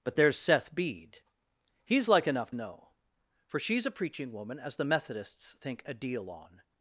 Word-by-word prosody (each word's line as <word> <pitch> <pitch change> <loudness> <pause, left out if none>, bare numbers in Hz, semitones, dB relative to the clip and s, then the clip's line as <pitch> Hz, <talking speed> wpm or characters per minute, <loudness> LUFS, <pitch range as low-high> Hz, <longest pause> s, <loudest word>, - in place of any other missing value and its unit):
But - - -5
there's 150 -3 +6
Seth 155 -2 +5
Bede; 140 - -5 0.6
he's 255 +1 +3
like 190 -7 +7
enough 125 -6 -1
know, 115 -2 -10 0.6
for - - -4
she's 240 +3 +1
a - - +1
preaching 150 - -6
woman 110 +5 -10
as 145 -1 -7
the 155 - -2
Methodists 140 -9 -2
think 130 -4 -9
a - - -8
deal 120 -6 -7
on." 85 +1 -17
140 Hz, 175 wpm, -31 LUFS, 110-160 Hz, 0.6 s, like